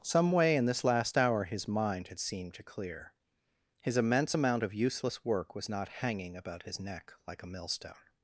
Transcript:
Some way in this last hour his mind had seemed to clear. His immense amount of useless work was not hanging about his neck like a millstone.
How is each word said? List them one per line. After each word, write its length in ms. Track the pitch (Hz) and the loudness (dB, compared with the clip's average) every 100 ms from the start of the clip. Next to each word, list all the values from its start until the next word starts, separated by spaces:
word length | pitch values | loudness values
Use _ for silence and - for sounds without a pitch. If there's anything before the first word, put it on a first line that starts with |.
Some 280 | - 170 175 | 4 4 6
way 240 | 175 160 | 6 6
in 100 | 151 | 6
this 180 | 120 123 | 4 2
last 320 | 131 120 113 | 4 4 2
hour 280 | 139 123 110 | 2 4 2
his 240 | 95 104 - | -2 -4 -2
mind 400 | 104 107 92 87 | 0 0 -2 -8
had 120 | 90 | -8
seemed 360 | - 98 90 | -6 -6 -8
to 80 | - | -14
clear. 500 | - - 92 80 - _ _ _ _ _ _ _ | -14 -10 -8 -8 -14 _ _ _ _ _ _ _
His 140 | - 120 | 0 2
immense 380 | 113 123 131 | 4 4 2
amount 300 | 165 135 120 | 2 2 2
of 100 | 107 | -2
useless 520 | 104 123 - 127 - 120 | 0 0 0 -6 -4 -2
work 280 | 101 85 | -2 -2
was 140 | 104 - | -10 -6
not 220 | 104 98 | -6 -6
hanging 480 | - 127 104 90 90 | -4 -4 -4 -8 -10
about 260 | 92 85 | -10 -10
his 160 | - - | -10 -10
neck 340 | 98 90 - - - | -8 -10 -14 -18 -14
like 160 | 90 | -12
a 40 | 90 | -10
millstone. 600 | 92 87 - 85 - _ _ | -10 -8 -8 -10 -18 _ _